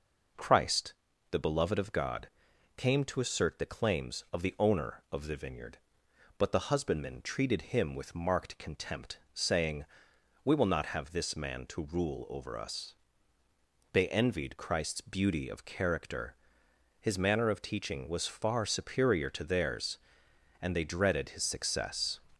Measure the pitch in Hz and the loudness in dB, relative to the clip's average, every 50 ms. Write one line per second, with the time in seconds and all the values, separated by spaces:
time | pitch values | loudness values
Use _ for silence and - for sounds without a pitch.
0 | _ _ _ _ _ _ _ - - - 135 95 69 - - - - - - _ | _ _ _ _ _ _ _ -14 4 6 6 6 6 2 0 -2 -2 -6 -16 _
1 | _ _ _ _ _ _ - 80 - 80 78 80 85 90 104 98 98 - - 80 | _ _ _ _ _ _ -4 0 0 2 4 4 2 4 2 0 0 0 -2 -2
2 | 69 65 58 55 - - _ _ _ _ _ _ _ _ _ - - 127 135 143 | -2 -2 -4 -6 -10 -14 _ _ _ _ _ _ _ _ _ -2 2 2 2 2
3 | 139 - - 135 - - - - 95 80 - - 80 - - - - 110 90 73 | 0 0 -2 -2 -2 -2 2 2 2 2 2 -2 -6 -6 -2 0 2 2 2 2
4 | 65 62 - - - _ - 87 90 92 - - 104 107 107 82 67 53 - - | 0 -4 -8 -10 -8 _ -6 -2 -2 -2 2 4 4 4 6 4 0 -4 -8 -12
5 | _ _ - 73 73 76 76 73 - 67 64 58 60 58 - - _ _ _ _ | _ _ -6 -6 -4 -4 -6 -6 -6 -10 -10 -10 -12 -14 -16 -20 _ _ _ _
6 | _ _ _ _ - _ _ _ 101 - - 95 - - 143 143 - - 87 78 | _ _ _ _ -20 _ _ _ 0 2 2 0 2 2 0 0 2 0 0 0
7 | 69 65 64 62 - - - - 135 131 113 82 - - - 123 95 73 67 67 | -2 -6 -10 -10 -10 -6 -2 0 2 2 2 0 0 0 0 0 0 0 -2 -8
8 | 67 - - 85 85 90 92 85 - - - _ - 80 73 - - - 78 73 | -10 -8 -6 -2 2 2 2 2 2 -4 -16 _ -10 -10 -10 -8 -6 -6 -6 -8
9 | 71 - - - - _ _ - - - 101 87 82 78 76 73 73 _ - - | -8 -12 -14 -16 -16 _ _ -4 0 2 4 4 4 2 0 -4 -8 _ -18 -20
10 | - _ _ _ _ _ _ _ _ 131 156 147 120 98 87 78 71 - - 85 | -20 _ _ _ _ _ _ _ _ 4 6 6 6 4 4 2 0 -2 -4 -4
11 | 71 73 82 85 78 - - 78 73 67 64 64 64 - - - 80 73 80 87 | -6 -2 -4 -2 -2 -2 -4 -4 -4 -4 -6 -6 -8 -8 -8 -8 -8 -2 -2 0
12 | 87 78 67 62 62 - 65 69 65 64 57 57 57 - - - - - - _ | 0 0 -2 -6 -8 -8 -8 -8 -8 -6 -8 -8 -6 -8 -8 -10 -10 -12 -18 _
13 | _ _ _ _ _ _ _ _ _ _ _ _ _ _ _ _ _ _ - 95 | _ _ _ _ _ _ _ _ _ _ _ _ _ _ _ _ _ _ 2 2
14 | 92 - - 104 120 127 104 85 69 65 - - - - - 80 78 - - - | 4 4 2 2 2 2 2 -2 -6 -6 -8 -12 -4 -2 -2 -2 -2 -4 -6 -8
15 | - - - 92 98 101 85 76 67 64 50 - - - - - 95 87 82 78 | -10 -6 0 2 2 2 2 0 -4 -6 -8 -10 -12 -16 -4 -2 0 0 0 -2
16 | - - - 62 58 - - _ _ _ _ _ _ _ _ _ _ _ _ _ | -4 -8 -6 -6 -6 -8 -12 _ _ _ _ _ _ _ _ _ _ _ _ _
17 | - 113 101 95 92 98 107 110 117 110 101 - - - 110 101 - - 82 69 | -2 -2 0 2 4 4 4 4 4 2 2 0 -2 -6 -6 -4 -4 -4 -6 -6
18 | 65 73 85 85 - - - - - 110 117 120 104 - - - - - - - | -4 -4 -4 -2 -2 -4 -6 -2 -2 0 0 0 0 0 -2 -4 -4 -4 0 2
19 | 131 127 104 82 69 65 - - 82 76 90 90 82 67 60 - - - - - | 4 4 4 2 0 -4 -4 -8 -2 0 2 2 2 2 -2 -4 -6 -8 -8 -10
20 | _ _ - _ _ _ _ _ _ _ _ _ - 92 87 85 82 78 87 85 | _ _ -20 _ _ _ _ _ _ _ _ _ -4 -2 0 0 -2 -2 0 4
21 | 98 98 87 71 69 - - - - - - - - - - - 50 - - - | 4 4 4 2 -2 -6 -6 -6 -4 -4 -4 -4 -4 -4 -2 -2 -4 -4 -4 -4
22 | - - - - - - - | -4 -4 -6 -8 -14 -20 -20